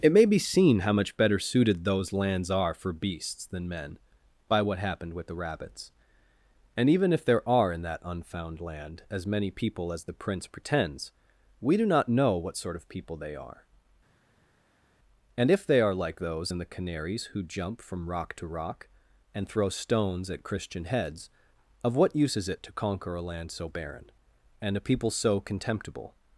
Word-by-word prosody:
It 155 - +9
may 215 +6 +11
be 210 -3 +6
seen 170 - +6
how 105 +3 +2
much 100 -2 +2
better 105 -2 +5
suited 105 -4 +3
those 95 -3 +1
lands 95 -2 0
are 95 0 +2
for 95 - -5
beasts 80 -6 -5
than 90 +2 -7
men 80 -4 -9 0.5
by 105 -1 +5
what 100 -2 -1
happened 90 -4 -4
with 85 -1 -9
the - - -9
rabbits. 85 -2 -9 0.8
And 120 +4 +4
even 185 +3 +6
if 160 - +2
there 120 -3 +4
are 120 -5 +5
in 85 -1 -5
that 80 -2 -6
unfound 85 -1 -9
land 80 0 -11
as 100 -2 -5
many 100 -1 0
people 90 -3 -4
as 85 - -8
the - - -10
Prince - - -5
pretends, 70 - -2 0.5
we - - +4
do 225 - +3
not 160 - +4
know 120 -4 +4
what 95 +3 -7
sort - - -5
of - - -16
people 80 - -10
they 75 0 -9
are; - - -15 1.7
and 120 +8 +5
if 200 0 +5
they 130 - +6
are 105 -4 +4
like 85 -3 -4
those 85 0 -4
in 90 - -4
the 85 - -7
Canaries 90 +4 -6
who 100 - -4
jump 95 +6 -7
from 90 -5 -8
rock 85 -2 -5
to 85 - -10
rock, 80 0 -8 0.5
and 100 -1 -5
throw 105 -3 +1
stones 95 -3 -1
at 90 - -8
Christian 85 - -6
heads, 80 -1 -3 0.5
of 120 +1 +1
what 185 +3 +6
use 145 -5 +3
is 100 -3 -2
it 95 - -5
to - - -14
conquer 95 -4 -3
a 85 - -5
land 85 -1 -8
so 85 0 -7
barren, - - -10 0.5
and 100 -1 -1
a 100 - -5
people 120 -4 +2
so 100 -1 +2
contemptible?" 105 +2 -6
95 Hz, 190 wpm, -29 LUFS, 85-110 Hz, 1.7 s, may